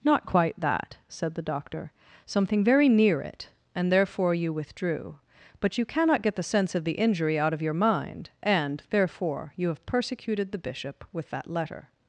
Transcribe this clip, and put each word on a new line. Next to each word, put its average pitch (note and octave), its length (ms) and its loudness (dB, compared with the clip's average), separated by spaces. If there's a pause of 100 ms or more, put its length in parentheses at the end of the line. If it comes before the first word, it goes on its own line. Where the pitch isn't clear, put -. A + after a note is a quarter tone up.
"Not D4 240 2
quite - 340 0
that," C3 380 -2 (100)
said E3 280 -6
the E3 60 -6
Doctor. D#3 500 -8 (340)
"Something G3+ 380 2
very C4+ 240 6
near G#3+ 340 6
it; - 280 -14 (260)
and F3+ 160 0
therefore F#3 420 2
you E3 200 -2
withdrew. D#3 640 -6 (420)
But - 180 0
you A#3+ 60 0
cannot D#4 380 2
get G#3 140 0
the E3+ 80 -4
sense G3 300 0
of D#3+ 120 -2
the E3 80 0
injury E3 440 0
out D#3 160 2
of D3+ 80 -6
your D#3 120 -2
mind, F3+ 560 -2 (120)
and, D3 400 0 (100)
therefore, E3+ 640 -2
you F3 120 -2
have D#3+ 180 -6
persecuted G#3+ 640 -4
the G3+ 60 -6
Bishop C3+ 540 -10
with E3 200 -8
that - 180 -8
letter." E3 400 -6 (180)